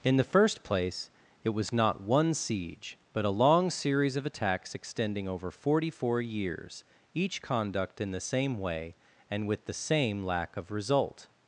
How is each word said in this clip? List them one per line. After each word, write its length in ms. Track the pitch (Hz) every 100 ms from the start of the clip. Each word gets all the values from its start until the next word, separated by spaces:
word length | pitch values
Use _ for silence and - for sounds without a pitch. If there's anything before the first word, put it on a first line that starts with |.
In 140 | 127 131
the 60 |
first 400 | 123 190 208 -
place, 460 | - 95 90 - - _ _ _
it 60 | 113
was 240 | 107 101
not 280 | 117 110 -
one 320 | 98 135 165
siege, 640 | 151 - 107 85 - - - _
but 120 | 110
a 40 | 104
long 400 | 101 131 165 185
series 460 | - 147 139 143
of 100 | 135
attacks 500 | 131 - 101 92 -
extending 520 | - - - 110 101 95
over 240 | 92 90
forty 380 | - 143 156 165
four 320 | - 123 120
years, 640 | 120 107 92 80 - - _ _ _
each 300 | 160 185 -
conduct 600 | - 123 104 95 92 -
in 100 | 101
the 100 | 92
same 380 | - 131 135 113
way 360 | 92 82 82 - _ _ _
and 160 | 104 104
with 180 | 104
the 80 | -
same 520 | - - 156 120 101
lack 320 | 92 87 82 -
of 140 | 90
result. 580 | 104 101 139 104 - - _